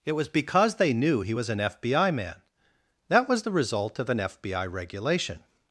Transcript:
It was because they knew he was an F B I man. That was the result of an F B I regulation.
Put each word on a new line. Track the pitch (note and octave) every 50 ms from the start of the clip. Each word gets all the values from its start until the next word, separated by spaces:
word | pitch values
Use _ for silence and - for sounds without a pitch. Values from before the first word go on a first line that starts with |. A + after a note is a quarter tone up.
| _
It | D3+ D#3
was | D3+ D3
because | - - D#3 C#3+ - - F#3 G#3+ A3+ -
they | - G3 D#3 B2
knew | A2+ C3+ E3 D#3 A2+
he | F#2 G#2
was | A2 A#2+ A#2 A2+
an | A2 G2+
F | G#2 G2+ - _
B | - A#2+
I | C3 D#3 F#3+ F#3+
man. | D#3+ A#2+ F#2+ E2 - - _ _ _ _ _ _ _ _ _ _ _ _ _ _
That | F3+ A#3 B3+
was | C4 B3+ A3+
the | - A3+ F#3+
result | E3+ C3 - A#2 G#2 G2+ A2 - -
of | B2 -
an | B2 A2
F | F#2+ F#2+ - _ -
B | G2+ F#2
I | F#2 F#2+
regulation. | F#2 F2+ F#2 F2+ E2+ - G2 G#2+ C#3+ F3 F3+ - - F2 D#2+ _ _ _ _ _ _